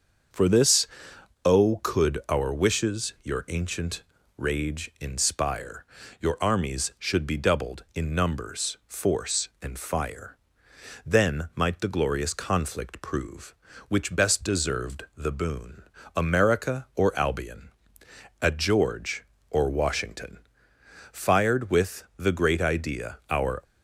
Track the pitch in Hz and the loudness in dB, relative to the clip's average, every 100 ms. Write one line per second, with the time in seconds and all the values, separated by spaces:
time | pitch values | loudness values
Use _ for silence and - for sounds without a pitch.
0 | _ _ _ - 92 110 139 - - - | _ _ _ 2 6 6 6 4 2 -8
1 | - - - _ 90 92 104 110 - 95 | -20 -20 -20 _ 6 6 6 2 -2 2
2 | 76 69 - 76 67 71 101 - 110 107 | 0 0 -2 -2 0 2 2 2 -2 -4
3 | - - - 69 - 85 87 - 85 - | -8 -10 -6 -6 -4 -4 -4 -4 -6 -6
4 | _ _ _ - 73 73 76 76 - _ | _ _ _ -6 -4 -2 -4 -6 -10 _
5 | 73 64 - - 73 60 58 - _ - | -8 -2 -2 0 -2 -2 -10 -16 _ -20
6 | - - 82 - 101 110 73 65 - _ | -20 -4 -2 0 2 2 0 -2 -6 _
7 | - 92 73 73 95 82 62 67 - - | -2 0 0 0 2 2 -2 -10 -10 -6
8 | 80 80 87 73 55 - - - _ - | -2 0 0 -2 -8 -8 -8 -8 _ -2
9 | 101 73 - - - _ 69 64 - 82 | 0 0 -2 -4 -4 _ -10 -10 -4 -4
10 | 67 - - _ _ _ _ - - - | -4 -8 -18 _ _ _ _ -20 -20 -16
11 | - 110 95 71 82 - 85 87 101 85 | 4 4 4 0 -6 0 -2 0 -4 0
12 | 71 71 73 - - 92 80 - 65 - | 0 0 -2 -6 0 0 0 -8 -10 -12
13 | - 71 60 - - _ _ - - 101 | -6 -6 -6 -14 -20 _ _ -20 0 0
14 | - 90 101 - - 95 80 64 64 67 | 0 0 2 2 0 0 0 -2 -6 -10
15 | - - 76 69 82 67 60 - - - | -16 -6 -4 -2 -4 -4 -10 -18 -20 -20
16 | - - 82 87 104 117 - 127 - - | -6 -2 2 4 4 4 0 -6 -6 2
17 | 95 - 71 64 58 58 - _ _ _ | 2 2 -2 -2 -8 -16 -20 _ _ _
18 | - - - _ 82 78 82 107 69 58 | -20 -20 -20 _ -2 0 2 4 2 -2
19 | - - _ _ _ 78 69 71 71 - | -8 -10 _ _ _ 0 2 2 0 -2
20 | - - - - _ _ _ _ - - | -6 -12 -16 -16 _ _ _ _ -20 -20
21 | - - - 95 107 123 107 87 92 - | -20 -4 4 4 4 0 2 2 2 -6
22 | - - 92 85 85 82 82 82 80 64 | -20 -2 0 2 2 2 0 0 -2 -6
23 | 58 - - 73 67 62 _ _ | -8 -12 -4 -2 0 -4 _ _